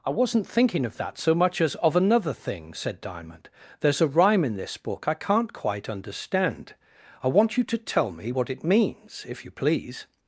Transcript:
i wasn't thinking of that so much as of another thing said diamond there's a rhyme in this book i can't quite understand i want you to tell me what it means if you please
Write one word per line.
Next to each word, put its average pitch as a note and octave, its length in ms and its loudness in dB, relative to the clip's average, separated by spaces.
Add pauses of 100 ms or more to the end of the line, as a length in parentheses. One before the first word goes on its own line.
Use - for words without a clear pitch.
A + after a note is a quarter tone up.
i C#3 60 -2
wasn't A3 380 0
thinking G3+ 380 2
of A2 120 -8
that F#2 200 -8
so D#3+ 180 2
much F3 260 2
as D#3+ 140 0
of D#3 200 2
another F#3 380 4
thing E2+ 400 -8
said - 280 -8
diamond E2 480 -12 (320)
there's C#3+ 200 2
a D#3+ 60 4
rhyme F3+ 360 4
in A2+ 120 -2
this F#2+ 220 -8
book - 300 -6
i D#3 60 0
can't G#3+ 400 0
quite G#2 360 -4
understand G2+ 840 -4 (500)
i C3 40 0
want G3 300 4
you B3 60 2
to A#3+ 140 -2
tell C3 340 0
me F2+ 200 -6
what B2+ 200 0
it C3 140 -8
means F#3 640 0
if - 160 -8
you - 80 -14
please C3 560 -2 (200)